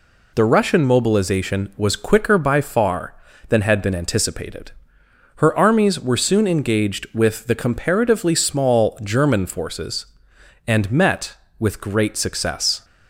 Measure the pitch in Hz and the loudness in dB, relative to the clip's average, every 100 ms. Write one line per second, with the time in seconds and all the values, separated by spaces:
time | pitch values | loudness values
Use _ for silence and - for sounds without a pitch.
0 | _ _ _ - 110 170 233 190 135 123 | _ _ _ 0 4 2 2 2 4 2
1 | 117 107 95 95 - 98 98 - 104 - | 4 2 2 -2 -2 -4 -6 -4 -4 -2
2 | - 214 - 202 139 143 - 123 101 90 | 2 2 4 0 2 0 0 0 0 -2
3 | - - - - - 113 104 104 98 90 | -8 -18 -20 -20 -2 0 2 0 0 -4
4 | 87 107 - - - - - - - _ | -4 -2 -4 -6 -12 -14 -18 -20 -20 _
5 | _ _ _ - 156 156 196 226 208 170 | _ _ _ 0 0 4 2 4 2 0
6 | 123 120 - 196 208 165 123 110 104 98 | -2 -2 2 0 2 0 0 0 0 -4
7 | - 110 110 107 - 113 123 117 - 190 | -8 0 0 0 -4 -2 -2 -2 -2 0
8 | 240 214 170 165 - 139 131 120 107 - | 2 0 0 0 -2 0 2 2 2 -2
9 | 104 117 147 107 92 - 80 - 80 - | -4 0 2 2 -2 -6 -8 -8 -8 -10
10 | - _ _ _ - _ - 110 98 131 | -12 _ _ _ -20 _ -2 -2 0 2
11 | 185 92 - - _ _ 107 - 104 101 | 2 0 -8 -16 _ _ -4 -2 -4 -2
12 | 107 - 95 - 87 71 - - _ _ | -2 -2 -6 -4 -6 -4 -4 -6 _ _